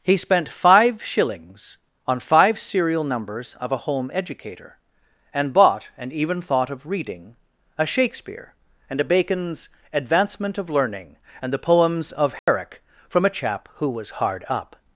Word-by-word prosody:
He 190 Hz, +2 st, +4 dB
spent 180 Hz, -2 st, +3 dB
five 210 Hz, +5 st, +6 dB
shillings 95 Hz, +2 st, -2 dB, 0.3 s
on 130 Hz, 0 st, 0 dB
five 160 Hz, -, +5 dB
serial 165 Hz, -7 st, +1 dB
numbers 120 Hz, -3 st, -5 dB
of 125 Hz, +1 st, -8 dB
a 135 Hz, -, -2 dB
Home 135 Hz, -3 st, -3 dB
Educator, 185 Hz, 0 st, -8 dB, 0.5 s
and 140 Hz, -2 st, -2 dB
bought 200 Hz, -, +5 dB
(and 125 Hz, +1 st, -10 dB
even 160 Hz, +4 st, -2 dB
thought 135 Hz, -5 st, 0 dB
of 140 Hz, +1 st, -11 dB
reading) 120 Hz, -, -7 dB, 0.4 s
a 155 Hz, -, +1 dB
Shakespeare 320 Hz, -, -1 dB, 0.3 s
and 135 Hz, 0 st, -6 dB
a -, -, +3 dB
Bacon's 180 Hz, -1 st, 0 dB, 0.2 s
"Advancement 195 Hz, -, 0 dB
of 185 Hz, -5 st, -6 dB
Learning" 110 Hz, -, -2 dB, 0.2 s
and 130 Hz, 0 st, -6 dB
the 135 Hz, -, -1 dB
poems 165 Hz, -1 st, +3 dB
of 145 Hz, -4 st, 0 dB
Herrick -, -, -2 dB, 0.3 s
from 180 Hz, +2 st, +2 dB
a 200 Hz, 0 st, +2 dB
chap -, -, -4 dB
who 145 Hz, -3 st, -2 dB
was 115 Hz, -4 st, -7 dB
hard -, -, -2 dB
up. -, -, -5 dB
155 Hz, 155 wpm, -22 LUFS, 130-185 Hz, 0.5 s, five